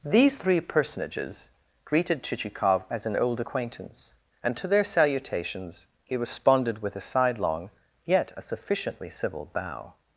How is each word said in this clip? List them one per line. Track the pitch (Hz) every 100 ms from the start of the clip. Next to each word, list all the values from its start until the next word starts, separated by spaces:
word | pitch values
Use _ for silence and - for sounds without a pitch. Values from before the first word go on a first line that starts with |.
These | 147 202 277 -
three | 185 175
personages | 165 156 143 - 76 - 69 - - _ _ _
greeted | - 156 175 147
Chichikov | - 120 104 - 101 95 -
as | 117
an | 110 101
old | 123 117
acquaintance, | 120 131 120 - 95 - - _ _ _
and | -
to | 120 180
their | 202
salutations | 202 170 151 135 - 90 82 95 90 - - _
he | _
responded | 127 117 - - 135 120 107
with | 104
a | 95
sidelong, | - 131 127 113 87 80 95 _ _ _
yet | - 180 - -
a |
sufficiently | - - - 202 - - 90
civil, | - 107 76 76
bow. | 90 90 62 55 _ _